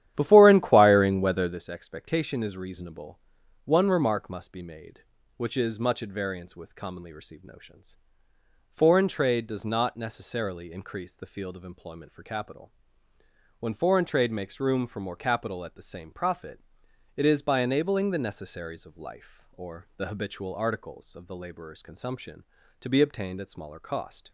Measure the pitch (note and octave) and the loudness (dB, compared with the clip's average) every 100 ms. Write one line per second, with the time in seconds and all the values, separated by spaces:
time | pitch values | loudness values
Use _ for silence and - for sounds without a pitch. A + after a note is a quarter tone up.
0 | _ - D3 G#3 G3+ G3 - A2 G#2 G2+ | _ -6 8 10 12 10 8 10 10 10
1 | G2 G2 F#2+ F2+ F2+ E2+ - F2 - - | 6 4 0 0 -2 -4 -10 -14 -12 -16
2 | - E3 D3 B2 G#2+ F#2 F#2 E2+ E2+ D#2+ | -4 -4 -2 -4 -4 -6 -10 -10 -12 -12
3 | D2+ - _ _ _ _ - D#3+ G3 F3+ | -16 -18 _ _ _ _ 2 4 4 4
4 | B2 G#2 - F2+ - F#2 E2+ D#2+ E2 - | 2 0 -4 -12 -12 -14 -14 -14 -18 -20
5 | _ _ _ _ A#2 C3+ A#2 G#2+ A#2+ A#2 | _ _ _ _ -4 -2 -2 0 -2 -2
6 | G#2+ G2 G2 F#2 E2+ - E2 - F#2+ F2+ | -6 -6 -6 -6 -12 -16 -18 -12 -10 -10
7 | F2 D#2 - D#2+ F#2+ - - - F#2+ - | -14 -16 -18 -20 -20 -20 -20 -20 -20 -20
8 | _ _ _ _ _ _ _ - D#3+ F#3 | _ _ _ _ _ _ _ 4 6 6
9 | G3 - C3+ A#2+ A2+ G#2 G#2+ A2+ A#2+ - | 2 0 0 0 -2 -8 -4 0 -2 -2
10 | A2 - - A#2+ G#2 F2 F2 F2 - G2+ | -10 -10 -8 -6 -6 -6 -12 -12 -10 -10
11 | F2 - - - F#2 F2+ F2+ F2 F2 D#2+ | -12 -14 -14 -10 -10 -10 -14 -14 -14 -16
12 | D#2 - E2 G#2+ - - - _ _ _ | -18 -20 -10 -8 -8 -16 -20 _ _ _
13 | _ _ _ _ _ _ A#2 G#2+ F3 F#3+ | _ _ _ _ _ _ -8 -2 2 2
14 | E3+ C#3 A#2+ A2 G2 - C3+ C3 B2 A2 | 2 0 0 -2 -8 -4 0 0 -2 -6
15 | F#2+ F2 C3 A#2+ G#2 F#2 E2+ - - F#2 | -10 -6 -2 -2 -4 -8 -10 -14 -16 -14
16 | D#2+ - - E2+ D#2 - _ _ _ _ | -16 -4 -4 -4 -10 -18 _ _ _ _
17 | _ - D3 D3 C#3+ C3+ B2 C#3 E3+ G3 | _ 0 2 2 0 0 2 0 0 0
18 | G3+ F3 A2+ - F#2 F#2 E2 E2 - E2+ | 0 -2 -4 -6 -12 -10 -10 -12 -18 -16
19 | C#2+ A1+ - - _ - F2+ E2+ - - | -14 -14 -20 -20 _ -14 -14 -14 -18 -10
20 | F#2 G2+ G2 - G2 F#2 A2+ G#2+ - C#2 | -8 -6 -8 -8 -8 -2 -2 -4 -10 -18
21 | - - F2 F2+ F2+ E2+ D#2+ D#2 - E2+ | -18 -20 -14 -12 -12 -12 -16 -16 -18 -12
22 | B2 B2+ - D#2+ - _ _ _ C3+ C3+ | -10 -8 -12 -16 -20 _ _ _ 0 4
23 | C#3+ - F#2+ F#2 G2 - D2+ D#2 - C3+ | 4 2 -6 -6 -10 -12 -14 -14 -8 -8
24 | - - - | -8 -16 -20